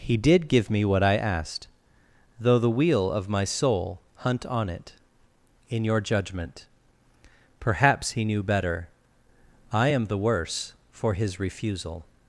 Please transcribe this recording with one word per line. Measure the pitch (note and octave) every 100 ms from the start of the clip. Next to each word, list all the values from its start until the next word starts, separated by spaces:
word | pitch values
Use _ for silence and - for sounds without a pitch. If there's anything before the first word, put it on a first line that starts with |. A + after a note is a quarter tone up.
'He | - A#2
did | C3 F3+ D#3
give | B2 G2
me | G#2
what | G#2 G2
I | G2
asked, | G2+ A2 F2 D#2+ - - _ _ _ _ _ _ -
though | A2+ B2
the | A#2
weal | A2+ E3+ B2 F#2
of | G2+ G2
my | G#2
soul | G2 - C#3 G2 F2+ F#2+ _
hunt | - B2+ B2 -
on | B2 G2+
it.' | E2+ - - _ _ _ _ _ _ _
In | A#2
your | A2 A2
judgment. | G2+ G#2+ G2 F#2 E2+ - - _ _ _ _ _ - _ _ _
Perhaps | - G2 C#3 B2 -
he | -
knew | A2 G#2
better. | G2 G2+ F2+ E2+ E2+ _ _ _ _ _ _ _ _
'I | G#2+ C3
am | C#3 G#2
the | G2+
worse | A2 G2+ D#2+ - - - _
for | - A2+
his | F#2 G#2+ F#2
refusal. | F#2+ - A2 F#2+ E2+ E2 - _